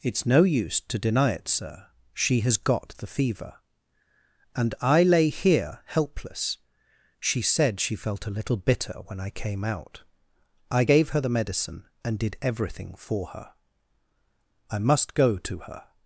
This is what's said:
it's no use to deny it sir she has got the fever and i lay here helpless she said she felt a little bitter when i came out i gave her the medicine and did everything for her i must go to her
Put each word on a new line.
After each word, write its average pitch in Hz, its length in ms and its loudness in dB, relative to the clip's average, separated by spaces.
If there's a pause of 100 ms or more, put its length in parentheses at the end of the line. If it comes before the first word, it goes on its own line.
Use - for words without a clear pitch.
it's - 240 -4
no 131 180 6
use 139 380 0
to - 160 -6
deny 117 340 2
it - 160 -8
sir 80 400 -8 (260)
she - 280 0
has 117 160 0
got - 400 -2
the - 100 -10
fever - 520 -4 (960)
and 117 260 0
i 147 220 4
lay 170 260 4
here 143 560 0
helpless - 720 -4 (640)
she - 220 -2
said 107 380 0
she - 160 -2
felt 101 300 -6
a 104 60 -4
little 107 260 -2
bitter - 360 0 (120)
when 98 140 -10
i 95 100 -6
came 101 340 -4
out 104 380 -6 (720)
i 123 140 4
gave 147 280 6
her 147 100 0
the 127 80 -2
medicine 101 560 -2 (200)
and 113 120 0
did 107 240 -2
everything 104 540 -4
for 98 340 -4
her - 260 -14 (1160)
i 107 100 -4
must 131 360 2
go 120 240 4
to 90 200 -8
her - 280 -14 (180)